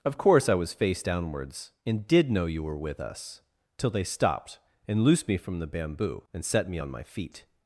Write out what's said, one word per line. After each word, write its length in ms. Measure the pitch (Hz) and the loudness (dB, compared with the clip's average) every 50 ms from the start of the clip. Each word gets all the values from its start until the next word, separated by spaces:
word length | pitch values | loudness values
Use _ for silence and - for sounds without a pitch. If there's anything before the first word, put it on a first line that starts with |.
| _ | _
Of 140 | 143 139 | -4 -4
course 320 | - - 196 185 139 - - | 4 6 8 8 8 6 4
I 60 | 101 | 2
was 180 | 90 85 82 - | 2 0 -4 -2
face 300 | - 113 95 92 - | 0 0 0 0 -2
downwards, 720 | - 98 87 87 87 80 76 69 67 69 - - - - _ _ _ | -2 -2 -2 -2 -2 -4 -6 -8 -10 -10 -12 -16 -18 -18 _ _ _
and 220 | 113 113 107 104 | -4 -4 -4 0
did 240 | - 165 175 160 131 | 4 4 4 4 4
know 140 | 110 95 85 | 2 0 0
you 180 | 82 80 78 78 | 0 -2 -4 -4
were 140 | 78 76 | -6 -6
with 240 | 73 76 76 73 - | -6 -6 -8 -6 -6
us 400 | 67 55 - - - - - - _ _ _ _ _ _ _ | -8 -10 -10 -12 -14 -16 -18 -20 _ _ _ _ _ _ _
till 140 | - - 120 | -2 -2 0
they 140 | 101 101 92 | 0 -2 -2
stopped 540 | - - - 131 95 69 - - - - _ _ _ _ _ _ | -4 -2 0 2 2 2 0 -8 -14 -20 _ _ _ _ _ _
and 160 | - 104 110 110 | -2 0 4 6
loosed 240 | 139 170 170 - | 6 6 4 4
me 100 | - 98 | -2 -2
from 220 | 90 - - 90 85 | -2 -2 -6 -6 -6
the 80 | 82 | -6
bamboo 560 | 76 - 82 80 78 76 - 107 87 60 - _ _ - | -6 -6 -6 -6 -6 -4 -4 -4 -6 -6 -8 _ _ -12
and 120 | 87 - | -10 -6
set 240 | - - 110 95 92 | -2 0 0 0 -2
me 100 | 90 | -6
on 140 | 82 73 69 | -6 -6 -6
my 120 | 65 60 | -8 -12
feet." 440 | 62 - - - 87 - - - - _ _ _ _ | -14 -12 -10 -10 -10 -10 -12 -20 -20 _ _ _ _